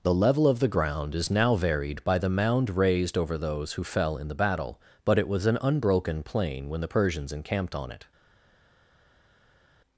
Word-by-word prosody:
The 90 Hz, 0 st, +3 dB
level 135 Hz, +11 st, +5 dB
of 135 Hz, -4 st, +3 dB
the 135 Hz, -, +4 dB
ground 75 Hz, -, -2 dB
is 85 Hz, +1 st, -1 dB
now 115 Hz, +4 st, +4 dB
varied 75 Hz, -6 st, -2 dB
by 95 Hz, 0 st, +2 dB
the 95 Hz, +1 st, -1 dB
mound 115 Hz, +6 st, +1 dB
raised 90 Hz, -1 st, +2 dB
over 85 Hz, -1 st, -2 dB
those 75 Hz, -1 st, -5 dB
who -, -, -5 dB
fell 80 Hz, -1 st, -2 dB
in 75 Hz, +1 st, -9 dB
the 75 Hz, -, -7 dB
battle, -, -, -2 dB, 0.2 s
but -, -, +5 dB
it -, -, 0 dB
was 100 Hz, 0 st, -2 dB
an 110 Hz, +2 st, +3 dB
unbroken 95 Hz, -, +1 dB
plain 75 Hz, -, -4 dB
when 80 Hz, +2 st, -5 dB
the 80 Hz, -, -4 dB
Persians 85 Hz, -8 st, -1 dB
encamped 90 Hz, +5 st, -4 dB
on 65 Hz, -4 st, -7 dB
it. -, -, -17 dB
90 Hz, 185 wpm, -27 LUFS, 75-100 Hz, 0.2 s, level